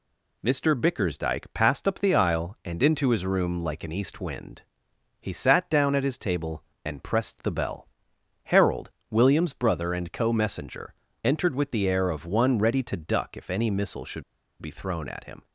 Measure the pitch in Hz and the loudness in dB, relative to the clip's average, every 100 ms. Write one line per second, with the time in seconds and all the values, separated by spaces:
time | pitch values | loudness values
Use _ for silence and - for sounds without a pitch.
0 | _ _ _ _ 110 135 160 139 170 - | _ _ _ _ -2 0 2 2 0 2
1 | 90 71 64 64 - - 113 139 120 - | -2 0 -2 -4 -6 2 2 2 -2 0
2 | 202 143 90 82 87 - - 85 143 156 | 2 4 4 2 -2 -8 -8 2 2 4
3 | 135 110 92 95 90 87 82 76 80 87 | 2 2 2 2 2 0 -2 -4 -6 -4
4 | 98 - 87 64 50 - _ _ _ _ | -6 -6 -6 -6 -10 -16 _ _ _ _
5 | _ _ 98 90 127 135 - 151 143 139 | _ _ -8 0 4 2 4 2 2 2
6 | 135 - 104 87 80 78 _ _ 78 71 | -2 -4 -2 -2 -2 -6 _ _ -10 -10
7 | - 113 - - 104 80 62 50 - _ | -2 0 -2 -4 -4 -2 -4 -6 -14 _
8 | _ _ _ _ - 185 135 62 - _ | _ _ _ _ 2 4 4 0 -8 _
9 | _ 107 131 147 170 - 120 82 85 87 | _ 4 6 4 0 0 0 2 0 -2
10 | 87 - 113 113 107 - 69 - 50 _ | -4 -2 0 0 0 -4 -8 -12 -14 _
11 | _ _ 120 156 175 131 143 110 95 92 | _ _ -2 0 0 0 -2 0 2 2
12 | 92 78 85 104 131 117 110 131 123 90 | 0 -2 -2 2 2 2 2 0 -4 -6
13 | 80 107 - - - 95 113 98 101 - | -2 -2 -2 -12 -6 -2 0 0 -2 -4
14 | 64 - - _ _ _ 78 - 95 85 | -8 -10 -12 _ _ _ -12 -8 -4 -4
15 | 67 50 - - _ | -6 -10 -12 -18 _